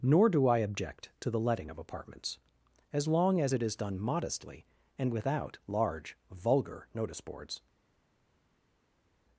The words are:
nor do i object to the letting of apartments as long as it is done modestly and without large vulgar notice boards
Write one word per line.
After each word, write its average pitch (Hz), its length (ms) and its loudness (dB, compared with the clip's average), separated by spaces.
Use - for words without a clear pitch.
nor 165 260 6
do 147 180 4
i 120 120 6
object - 600 -4
to - 100 -4
the 110 100 0
letting 110 320 0
of 76 80 -12
apartments - 640 -12
as 147 160 0
long 175 320 4
as 135 120 2
it 120 120 2
is 110 120 0
done 98 240 -4
modestly 107 640 -4
and 127 120 0
without 113 460 -2
large 98 480 -2
vulgar 113 640 0
notice - 280 -4
boards - 400 -12